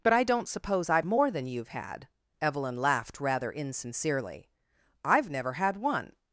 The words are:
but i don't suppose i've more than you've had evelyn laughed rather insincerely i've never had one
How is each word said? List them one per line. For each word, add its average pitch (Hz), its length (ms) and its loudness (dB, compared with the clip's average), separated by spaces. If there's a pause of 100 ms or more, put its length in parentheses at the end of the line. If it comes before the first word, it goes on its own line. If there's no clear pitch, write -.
but 226 100 6
i 240 100 4
don't 240 240 0
suppose 185 420 -2
i've 160 160 4
more 247 260 2
than 139 160 -4
you've 120 220 -6
had 104 380 -10 (340)
evelyn 139 340 0
laughed 123 440 2
rather 131 320 0
insincerely 131 960 -4 (560)
i've 220 240 4
never 127 240 -4
had 190 240 0
one 208 380 -4 (180)